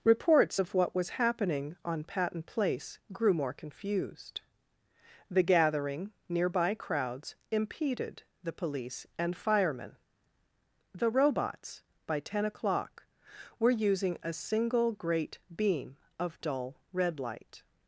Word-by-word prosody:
Reports 230 +3 +6
of 190 -1 0
what 185 -1 +3
was 180 +4 -2
happening 180 - +1
on 165 -3 -3
Patton 175 -2 -2
Place 210 0 -2
grew 195 0 +4
more 135 -5 -1
confused. 190 +7 -5 0.9
The 185 -1 +5
gathering 155 +1 +3 0.2
nearby 175 +3 +2
crowds 130 - -3 0.2
impeded 230 +5 -2 0.2
the 165 - -3
police 140 -7 -5
and 170 +1 -1
firemen. 195 - +1 1.0
The 230 +5 +2
Robots, 275 +4 +1 0.2
by 150 -2 0
ten 205 +7 -2
o'clock, 215 - -2 0.5
were 235 +2 +6
using 195 -6 +2
a 165 - -3
single 230 +6 +1
great 165 -5 -2
beam 165 -9 0 0.2
of 175 -1 -4
dull 135 -3 -4 0.2
red 175 -4 0
light. 120 -4 -8
180 Hz, 120 wpm, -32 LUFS, 155-215 Hz, 1.0 s, Reports